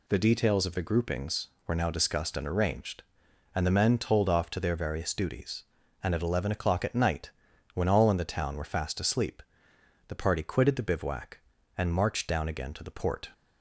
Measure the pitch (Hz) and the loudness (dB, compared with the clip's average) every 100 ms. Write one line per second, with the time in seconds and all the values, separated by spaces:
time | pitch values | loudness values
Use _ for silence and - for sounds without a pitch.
0 | _ 98 110 113 113 98 92 87 82 113 | _ 2 4 4 4 2 0 -4 0 0
1 | 117 65 69 - - _ - 85 85 80 | 0 -6 -4 -8 -10 _ -4 0 0 0
2 | - 78 78 - 71 92 98 - - - | -2 -2 -2 -4 -2 0 0 -2 -12 -14
3 | _ _ _ _ _ 95 90 95 110 120 | _ _ _ _ _ 0 4 6 4 4
4 | - 110 95 85 82 - 90 85 80 80 | 2 2 4 2 0 -4 -2 -2 -4 -4
5 | 80 - 92 - - - _ _ _ _ | -6 -4 -4 -4 -12 -14 _ _ _ _
6 | 95 85 85 87 98 104 107 90 - 120 | -2 0 0 0 0 0 0 0 0 0
7 | 117 71 - _ _ _ _ - 87 101 | 0 0 -10 _ _ _ _ -2 4 6
8 | 113 95 87 - 73 73 73 90 78 - | 6 2 -2 -4 -4 -6 -6 -4 -4 -6
9 | - - 92 - - _ _ _ _ _ | -4 -2 -2 -6 -20 _ _ _ _ _
10 | - - 98 82 76 - 131 131 107 82 | -14 -2 2 2 0 2 2 2 -2 -2
11 | 76 65 - - _ _ _ - 90 87 | -2 -6 -10 -20 _ _ _ -2 0 2
12 | 107 - - 82 80 78 65 - - - | 0 0 -2 -2 -2 -6 -8 -10 -12 -4
13 | 85 - - _ _ _ | -4 -4 -10 _ _ _